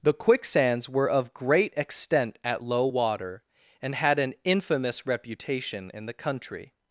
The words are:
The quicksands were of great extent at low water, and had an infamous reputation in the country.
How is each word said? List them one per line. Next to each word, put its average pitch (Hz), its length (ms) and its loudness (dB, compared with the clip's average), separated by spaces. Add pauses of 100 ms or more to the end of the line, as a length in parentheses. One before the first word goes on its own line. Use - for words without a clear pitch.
The 147 100 4
quicksands 131 760 2
were 135 200 0
of 131 240 0
great 147 440 2
extent 139 680 0
at 120 200 -4
low 120 240 2
water, 110 580 -2 (380)
and 135 140 -6
had 143 240 2
an 131 160 -2 (100)
infamous 160 600 0
reputation 117 880 -4
in 107 140 -12
the 117 60 -10
country. 120 600 -8 (180)